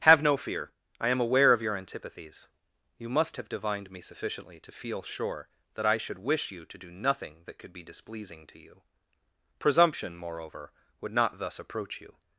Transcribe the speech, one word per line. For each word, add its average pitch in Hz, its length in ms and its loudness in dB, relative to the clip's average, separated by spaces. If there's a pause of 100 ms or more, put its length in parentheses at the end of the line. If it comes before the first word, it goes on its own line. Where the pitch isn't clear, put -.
Have 160 220 10
no 147 120 6
fear; 87 360 -6 (280)
I 117 100 2
am 127 120 2
aware 127 320 8
of 113 80 4
your 107 160 -2
antipathies; 90 720 -12 (480)
you 117 100 -8
must 143 300 0
have 127 140 -8
divined 101 400 -2
me 92 100 -10
sufficiently - 600 -8
to - 120 -18
feel 110 300 -6
sure 87 480 -6 (240)
that 110 120 -2
I 110 120 4
should 98 200 -8
wish 131 320 -2
you 87 140 -12
to - 140 -16
do 90 120 -14
nothing 90 540 -4
that - 140 -16
could 90 160 -16
be 87 100 -14
displeasing 87 640 -12
to - 120 -20
you; 85 240 -20 (800)
presumption, 143 560 4
moreover, 82 560 -10 (300)
would 104 100 -6
not 117 260 0
thus 95 220 -6
approach - 400 -8
you. 82 160 -18 (220)